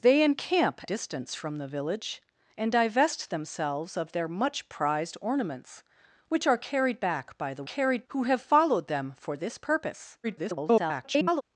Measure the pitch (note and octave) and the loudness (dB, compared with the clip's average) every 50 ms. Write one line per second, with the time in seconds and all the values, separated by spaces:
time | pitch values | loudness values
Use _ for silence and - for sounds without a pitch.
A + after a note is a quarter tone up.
0 | - B3 C4+ D4 D4+ D4 C#4+ - - - E4+ F4+ C4 D#3+ - - - - F#3 F#3 | 8 8 8 8 6 4 4 2 0 0 2 4 4 2 0 -4 -6 -6 -6 -6
1 | - - - C3+ B2 - - - - D#3 D3+ D3+ C#3+ C3 C#3+ C#3+ C#3 D#3 F#3+ A3+ | -4 -6 -6 -6 -6 -8 -10 -8 -6 -6 -6 -6 -6 -6 -4 -4 -2 -2 -4 -4
2 | - - - - _ _ _ _ _ _ _ - A3 A3+ A3 A#3 A#3 A3+ G#3 B3 | -6 -10 -12 -12 _ _ _ _ _ _ _ -4 -2 2 2 2 2 4 4 4
3 | C#4+ D#4+ - - - - F3+ D#3 D3+ - - - D#3 D3 C#3+ C#3+ D#3+ - - F#3 | 2 2 2 -8 -8 -6 -6 -6 -6 -8 -6 -4 -2 -2 -2 -4 -6 -6 -6 -6
4 | E3 D#3 - F3 E3 D#3+ E3+ F#3+ B3 C#4+ - - - _ - - D3+ D3 D3+ D3+ | -6 -4 -2 -4 -4 -2 -2 -2 -2 -2 -2 -6 -12 _ -4 -2 0 0 2 0
5 | E3 E3+ - - - G#3+ C4+ C#4+ A#3 E3 C3+ B2+ - - - - _ _ _ _ | -2 -6 -8 -8 -4 -2 -2 0 -2 -2 -6 -8 -12 -18 -20 -20 _ _ _ _
6 | _ _ _ _ _ _ D#4+ D#4+ - D#4 B3 - - - - C4+ C4 B3+ A#3 - | _ _ _ _ _ _ -2 0 4 2 2 2 0 -4 -2 0 0 0 0 -2
7 | G#3 F3+ D#3+ C#3 B2+ - - _ D3+ C3+ C3+ C#3 C#3 - - - C4 C4 B3+ A#3+ | -2 -2 -2 -4 -6 -10 -10 _ -6 -6 -6 -8 -10 -8 -4 -2 0 0 0 0
8 | B3 _ - C#4 B3 A#3+ C4+ B3 - - D4 D4+ E4 D#4+ B3 F3+ D3+ - D3+ C#3+ | -4 _ -4 -2 2 2 0 0 2 4 4 4 6 6 2 0 0 -2 -4 -2
9 | C3+ C3+ C3 _ - - D3 C#3+ E3 - - - - - D4+ D#4 - C#3 - - | -2 -6 -10 _ -8 -8 -6 -4 -6 -8 -8 -8 -2 -2 -2 0 0 -6 -8 -8
10 | - - - _ - A3+ - - D#3 D3 F3 D3 D3 D#3+ A#3 G#3+ F3 D#3 D3+ C3 | -18 -20 -20 _ -8 -8 -4 -4 -6 -4 -4 -4 2 4 4 4 4 2 -2 -4
11 | - - - C#4+ F#3+ G3 F4 D4+ - _ _ | -4 -2 0 0 2 2 0 0 -2 _ _